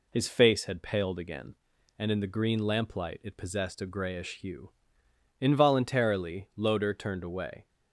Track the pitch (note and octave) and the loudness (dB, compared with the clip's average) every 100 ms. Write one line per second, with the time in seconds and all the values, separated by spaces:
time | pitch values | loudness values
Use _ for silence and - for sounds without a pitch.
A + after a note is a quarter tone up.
0 | _ A#2+ - - A#2+ G#2 - F2+ - G#2 | _ -2 -2 8 8 8 -4 -8 -2 0
1 | F#2+ F2+ E2+ C#2+ - - _ _ _ - | 0 -4 -8 -10 -12 -20 _ _ _ -6
2 | G#2+ G#2 G2 G#2+ A2 A2+ G#2 G#2+ G#2+ G2 | 0 0 0 0 0 2 2 0 -2 -4
3 | E2+ - G#2 - F#2 G2+ F#2 - F#2+ G2 | -6 -8 -12 -10 -6 -4 -4 -6 -8 -4
4 | F#2 F2+ E2+ - F#2+ D2 - _ _ _ | -4 -6 -10 -10 -10 -10 -14 _ _ _
5 | _ _ _ _ C3+ C#3+ D3 C3+ B2 C3 | _ _ _ _ 0 4 6 4 2 2
6 | A2+ G2 F2 F2+ G2 - G#2+ G#2+ G#2 G2+ | 2 0 -2 -8 -10 -2 2 2 0 -2
7 | G#2+ F#2+ F2 F2+ D2 - _ _ _ | -6 -6 -6 -6 -8 -10 _ _ _